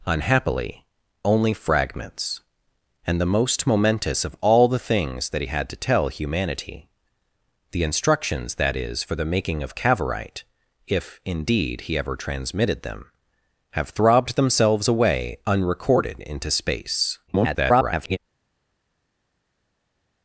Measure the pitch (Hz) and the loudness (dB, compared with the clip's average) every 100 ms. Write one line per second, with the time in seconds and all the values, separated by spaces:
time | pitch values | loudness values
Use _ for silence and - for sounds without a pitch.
0 | - 80 80 131 - 64 58 - _ _ | -2 -2 2 0 2 -2 -4 -10 _ _
1 | _ _ 101 110 110 107 - 76 67 65 | _ _ 2 2 2 0 2 2 2 -6
2 | - - - - _ _ _ _ _ _ | -12 -10 -10 -10 _ _ _ _ _ _
3 | - 85 87 104 127 - - 107 107 110 | -2 0 2 2 0 0 2 4 4 2
4 | 78 - 78 - 101 117 123 127 - 110 | -2 -4 -4 -2 4 6 6 2 0 0
5 | 73 65 - 76 65 73 69 - - 117 | 0 -6 -6 -4 -4 -4 -6 -6 0 2
6 | 71 - 73 82 92 - - - - _ | 0 -2 -4 -2 -2 -4 -10 -16 -20 _
7 | _ _ _ _ _ _ _ 87 78 - | _ _ _ _ _ _ _ -2 -2 0
8 | - 151 - 69 60 - 69 64 60 58 | 0 0 0 -6 -6 -2 -2 -2 -6 -8
9 | - 78 78 90 - 78 69 - 120 117 | -6 -4 -2 -2 -2 -6 -6 -2 0 0
10 | 67 55 - - - _ _ _ - 95 | -2 -4 -10 -16 -20 _ _ _ -4 -4
11 | - - - 82 78 117 69 60 - 76 | -4 -12 -6 -4 0 0 0 -4 -4 -4
12 | 71 65 - 69 65 90 110 69 60 53 | -2 -6 -6 -6 -4 -2 0 -2 -6 -12
13 | - _ _ _ _ _ _ - 71 - | -16 _ _ _ _ _ _ -6 -4 4
14 | 110 123 127 - 131 - 110 107 104 117 | 6 6 4 0 2 4 4 4 2 2
15 | 113 65 60 - - 98 90 90 - 127 | 2 2 -4 -6 0 2 2 0 2 2
16 | - - - 73 78 - - 62 - - | 2 -8 -10 -8 -4 -4 -2 -4 -6 -4
17 | - - _ 92 104 73 65 123 120 85 | -4 -6 _ 0 0 2 4 4 4 -4
18 | - 95 _ _ _ _ _ _ _ _ | -4 -6 _ _ _ _ _ _ _ _
19 | _ _ _ _ _ _ _ _ _ _ | _ _ _ _ _ _ _ _ _ _
20 | _ _ | _ _